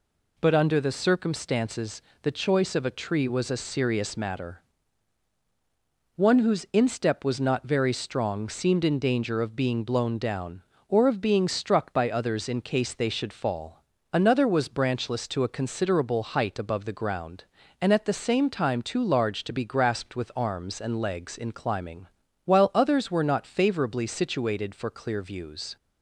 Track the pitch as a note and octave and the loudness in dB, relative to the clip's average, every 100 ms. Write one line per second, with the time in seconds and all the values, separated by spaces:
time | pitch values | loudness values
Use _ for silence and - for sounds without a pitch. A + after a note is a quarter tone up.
0 | _ _ _ _ E3 D#3 D3+ D#3 C3+ - | _ _ _ _ 4 4 4 2 0 0
1 | - F3+ E3+ D3+ - B2 A2+ - A2 - | 0 2 0 -6 -2 -2 -2 -4 -8 -10
2 | _ _ D3 - - F#3+ F#3 D#3+ B2+ - | _ _ -6 -2 2 2 2 0 -2 -6
3 | - E3 B2+ B2 A#2+ B2 - - B2 A2 | -2 0 2 0 -2 -4 -4 -2 0 0
4 | G2+ - G2+ F#2 F2 F2 _ _ _ _ | -2 -4 -6 -6 -10 -14 _ _ _ _
5 | _ _ _ _ _ _ _ _ _ _ | _ _ _ _ _ _ _ _ _ _
6 | _ - G3+ B3 A3+ G3+ - G3+ B3 - | _ 2 6 6 4 0 2 2 2 2
7 | F3 C#3+ C#3 B2+ C3 B2+ B2 C#3+ C3 A#2 | 0 2 0 0 0 0 0 2 2 0
8 | - C3+ A2 G2+ G#2+ - F3+ F3+ D#3+ C#3+ | -4 -2 -2 -2 -6 -2 2 2 2 2
9 | C3+ B2 A#2 A2+ A2+ A2 B2+ A#2 A2 B2 | 2 0 0 -2 -2 0 0 0 0 0
10 | A#2 A2+ A#2 G2 F2+ F2+ _ _ _ G3+ | 0 -2 -2 -4 -6 -12 _ _ _ 4
11 | C4 G#3 G#3+ G3+ F#3 - - F3+ - C3+ | 4 2 2 2 2 -2 0 0 2 -2
12 | A#2+ A2+ A#2 A2 A2+ A#2+ - C3 B2 - | 0 0 0 -2 -2 -6 -2 -2 -2 -2
13 | A2+ - A2 - A2+ E2+ D#2+ - _ _ | -4 -2 -8 -4 -4 -4 -10 -18 _ _
14 | _ E3+ G3+ B3+ C4 E3+ C3 - C3 B2+ | _ 2 4 4 4 2 0 0 0 0
15 | - A#2 - - B2 - C3 - F#3 F3+ | -4 -6 -4 -2 -2 -2 -6 -2 0 0
16 | B2 A#2 A2 C#3+ G#2+ - G#2+ G#2+ G#2+ G2+ | 0 -2 -2 -2 -2 -4 -4 -4 -4 -4
17 | G#2+ F#2 E2 F2+ _ _ - _ F#3+ G#3 | -4 -4 -6 -14 _ _ -20 _ 2 2
18 | - G3 - B3 C#4 - D3+ B2 - B3 | 2 -4 0 2 0 0 0 0 -2 -4
19 | A#3 C3 A2 G2+ - B2 A2+ C3+ B2 A#2 | 2 2 2 -2 -8 -6 -2 2 2 0
20 | - B2 A#2 - A#2 F#2 F2+ - A2+ A2+ | -8 -8 -6 -4 -4 -4 -8 -8 -6 -2
21 | A2 F2 F2 - A#2 - B2 G2+ F2 E2+ | -2 -4 -8 -10 -10 -6 -4 -2 -4 -12
22 | F#2 _ _ _ - F#3+ G3 G3+ C#4 C#4+ | -18 _ _ _ 2 4 6 4 2 2
23 | - F3 D3+ C3 - - G3 F3+ B2 B2 | 0 0 2 0 -2 2 2 2 -2 -2
24 | A#2 - F3 C3+ A#2 G#2 G#2 - A2+ - | -4 -2 -4 -2 -2 -2 -6 -6 -8 -8
25 | - G#2+ F#2 F#2+ D#2 D2+ - - _ _ | -6 -6 -6 -10 -10 -12 -12 -14 _ _